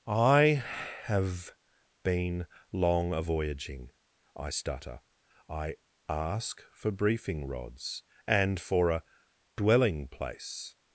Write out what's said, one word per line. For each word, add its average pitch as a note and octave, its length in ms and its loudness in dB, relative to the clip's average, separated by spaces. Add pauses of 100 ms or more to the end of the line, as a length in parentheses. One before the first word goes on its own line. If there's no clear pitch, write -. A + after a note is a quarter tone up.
"I C#3 560 6 (400)
have... F#2+ 480 0 (520)
been F2+ 440 0 (240)
long F2 420 2
a D#2+ 80 0
voyaging," D2 680 -4 (460)
I C#2+ 160 -6
stutter. C#2 500 -8 (480)
"I D#2 280 -6 (340)
ask... D#2+ 640 -4
for - 200 -2
briefing G2 540 0
rods... B1 580 -8 (240)
and G2 320 2
for F2+ 300 2
a... E2 140 0 (520)
dwelling G2+ 520 2
place." - 680 -10 (180)